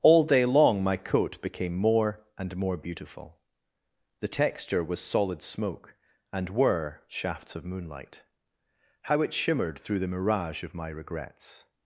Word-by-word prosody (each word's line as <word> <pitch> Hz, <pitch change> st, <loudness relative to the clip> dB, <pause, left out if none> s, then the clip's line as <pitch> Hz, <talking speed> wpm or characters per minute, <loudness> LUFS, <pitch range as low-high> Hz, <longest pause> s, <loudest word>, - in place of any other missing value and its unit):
All 165 Hz, 0 st, +10 dB
day 135 Hz, -5 st, +5 dB
long 125 Hz, -6 st, +6 dB
my 95 Hz, 0 st, +1 dB
coat 95 Hz, -, -1 dB
became 90 Hz, -1 st, -5 dB
more 110 Hz, +1 st, +2 dB
and 95 Hz, -1 st, -7 dB
more 95 Hz, -1 st, -1 dB
beautiful. 85 Hz, +1 st, -11 dB, 0.8 s
The -, -, -3 dB
texture 85 Hz, -, +1 dB
was 90 Hz, +2 st, -1 dB
solid 90 Hz, -6 st, +3 dB
smoke -, -, -1 dB, 0.4 s
and 95 Hz, -2 st, -4 dB
were 90 Hz, -, +1 dB
shafts -, -, -5 dB
of -, -, -10 dB
moonlight. 85 Hz, -7 st, -10 dB, 0.8 s
How 150 Hz, +1 st, +2 dB
it -, -, -1 dB
shimmered 110 Hz, -, +2 dB
through 100 Hz, +7 st, -3 dB
the 95 Hz, -, -2 dB
mirage 90 Hz, -2 st, -1 dB
of -, -, -10 dB
my 80 Hz, -1 st, -8 dB
regrets. 80 Hz, 0 st, -8 dB
95 Hz, 145 wpm, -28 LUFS, 85-110 Hz, 0.8 s, All